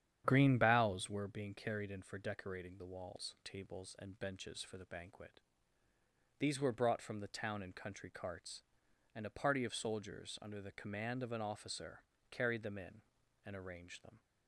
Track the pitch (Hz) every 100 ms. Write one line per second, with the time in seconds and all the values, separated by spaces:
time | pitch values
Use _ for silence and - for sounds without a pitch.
0 | _ _ - 131 139 123 113 120 110 92
1 | - 101 101 107 101 101 113 107 101 98
2 | - 101 104 101 101 92 90 98 90 92
3 | 90 - - - - 98 95 92 92 -
4 | 98 95 98 92 85 - - 95 90 87
5 | 87 - 85 - _ _ _ _ _ _
6 | _ _ _ _ 143 135 139 110 120 113
7 | - 107 101 - 110 104 92 - 104 98
8 | 90 - 92 85 - - _ _ _ _
9 | _ 117 104 - 143 135 117 - 113 110
10 | 104 69 - - 107 104 98 - 104 101
11 | 113 127 120 113 107 104 - - 82 -
12 | _ _ _ - 123 117 110 101 90 110
13 | _ _ _ _ 107 98 92 87 87 -
14 | - 113 _ _